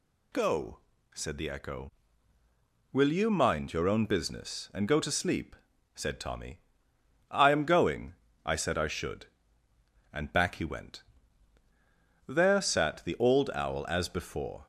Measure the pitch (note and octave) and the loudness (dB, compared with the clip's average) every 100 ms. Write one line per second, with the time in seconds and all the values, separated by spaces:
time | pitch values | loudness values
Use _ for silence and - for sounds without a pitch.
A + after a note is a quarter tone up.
0 | _ _ _ - G#3 F2 A1+ - _ _ | _ _ _ -2 2 0 -2 -12 _ _
1 | _ - - D2 D2+ C#2+ - C2 C2+ _ | _ -10 -8 -4 -6 -6 -8 -10 -10 _
2 | _ _ _ _ _ _ _ _ _ C3+ | _ _ _ _ _ _ _ _ _ 2
3 | C#3+ E3+ A3+ F#3+ A#2+ D#2+ C#2 E2 F2 G#2+ | 2 2 2 4 4 2 -2 0 2 2
4 | G#2+ F#2+ C#2+ A#1 - - - - G#2 D3+ | 2 0 -2 -10 -12 -12 -10 -4 0 0
5 | D3+ - F#3 G#2 - - _ _ _ - | 0 -4 -2 -4 -6 -18 _ _ _ -8
6 | D#2+ C2+ C#2 A#1+ A#1+ F2 _ _ _ _ | -8 -6 -8 -8 -10 -16 _ _ _ _
7 | _ _ _ A2 C#3+ D3 D3 F3 G2+ B1+ | _ _ _ 4 4 4 4 4 4 0
8 | B1+ - _ _ - D#2+ - D#2 D#2 - | -8 -16 _ _ -4 -2 -2 -2 -2 -2
9 | C#2 - - _ _ _ _ _ _ _ | -8 -10 -18 _ _ _ _ _ _ _
10 | _ C#2+ D2 F2+ F2 - D#2 A#1+ G1+ - | _ -10 0 2 0 -2 -8 -8 -12 -20
11 | _ _ _ _ _ _ _ _ _ _ | _ _ _ _ _ _ _ _ _ _
12 | _ _ - C#3 F#3+ G3+ - - D#2 - | _ _ -2 4 4 4 2 2 2 0
13 | - - B2 C3+ C#3 C#2+ C#2+ C#2 - F2 | -6 2 4 4 2 -2 -4 -4 -2 -2
14 | F2 F2+ - D#2 B1 G1+ | -2 -4 -6 -6 -6 -8